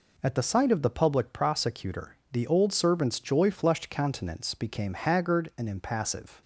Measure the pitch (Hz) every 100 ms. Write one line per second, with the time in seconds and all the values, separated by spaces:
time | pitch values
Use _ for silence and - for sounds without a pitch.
0 | _ _ 135 131 - 226 269 190 127 -
1 | 156 143 113 - 147 151 120 - 98 -
2 | 78 - _ 120 120 170 202 - 170 175
3 | 135 - - 139 196 - 165 156 - -
4 | 143 131 90 80 - - 113 - 101 90
5 | 151 180 175 170 160 - 113 95 - 110
6 | 107 - - -